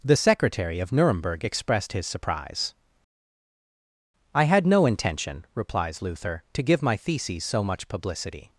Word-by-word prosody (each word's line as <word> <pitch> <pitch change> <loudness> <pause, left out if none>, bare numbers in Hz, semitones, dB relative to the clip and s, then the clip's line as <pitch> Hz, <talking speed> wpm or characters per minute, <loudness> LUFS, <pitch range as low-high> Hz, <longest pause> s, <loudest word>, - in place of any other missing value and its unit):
The 145 +2 +6
secretary 95 - +2
of 90 +6 -4
Nuremberg 90 - +2
expressed - - -1
his - - -4
surprise. - - -4 1.6
"I 150 - +5
had 195 +3 +5
no 195 -1 +7
intention," 85 - -2
replies 80 +1 -4
Luther, 85 -2 -6
"to 145 - -1
give 165 +2 +3
my 115 -6 +2
theses 100 - -4
so 105 +3 0
much 95 -2 -5
publicity. - - -7
100 Hz, 140 wpm, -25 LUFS, -, 1.6 s, no